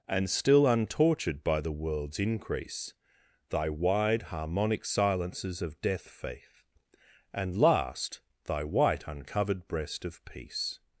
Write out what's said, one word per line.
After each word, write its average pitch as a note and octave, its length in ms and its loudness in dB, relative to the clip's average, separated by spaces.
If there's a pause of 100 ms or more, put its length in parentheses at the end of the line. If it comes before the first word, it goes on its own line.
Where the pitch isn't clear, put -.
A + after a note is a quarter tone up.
And F#2+ 220 0
still C#3+ 380 6
untortured A#2 760 2
by D#2 180 2
the D#2 100 -2
world's D2+ 480 -4
increase, G2+ 760 -4 (560)
Thy D#2+ 200 0
wide, G2+ 540 2
harmonic F2 600 -2
silences F#2 760 0
of D#2+ 200 -6
death; F#2+ 200 0
faith - 640 -14 (680)
And F#2 240 -4
last G#2 640 0 (220)
thy D2+ 200 -2
white F2 440 0
uncovered F#2 600 -4
breast D#2 360 -4
of - 220 -8
peace. - 560 -8 (180)